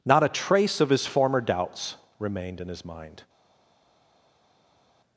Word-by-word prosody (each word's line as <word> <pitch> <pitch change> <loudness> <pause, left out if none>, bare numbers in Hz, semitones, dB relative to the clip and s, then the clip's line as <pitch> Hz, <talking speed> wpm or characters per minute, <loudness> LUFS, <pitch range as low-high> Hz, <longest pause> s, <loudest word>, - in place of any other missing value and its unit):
Not 135 +4 +6
a 150 - +4
trace 195 +2 +2
of 150 - +4
his 135 -2 +3
former 135 -2 +2
doubts 90 -5 -4 0.2
remained 90 -3 -7
in 90 - -10
his 90 -1 -12
mind. 80 -2 -16
115 Hz, 130 wpm, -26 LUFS, 90-140 Hz, 0.2 s, Not